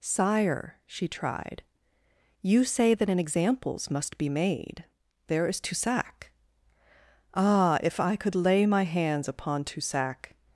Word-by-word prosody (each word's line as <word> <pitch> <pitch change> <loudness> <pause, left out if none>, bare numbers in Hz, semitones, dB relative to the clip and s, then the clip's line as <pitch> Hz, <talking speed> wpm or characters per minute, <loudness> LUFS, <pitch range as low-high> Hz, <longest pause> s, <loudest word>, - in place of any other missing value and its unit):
'Sire,' 195 - 0
she - - -5
tried. - - -7 0.8
'You 215 +6 +5
say 240 -3 +4
that 215 -1 0
an 185 -2 +2
examples 175 +10 -1
must 140 0 -3
be 150 -2 -2
made. 170 +2 -3 0.4
There 165 +1 +1
is 185 +1 -3
Toussac!' 230 +7 -3 1.0
'Ah, 190 -5 +5
if 165 +1 -1
I 180 +4 +1
could 205 -1 -3
lay 185 +2 +4
my 200 -2 +4
hands 160 -5 -1
upon 145 +2 -4
Toussac!' 135 -3 -4
180 Hz, 130 wpm, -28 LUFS, 155-205 Hz, 1.0 s, You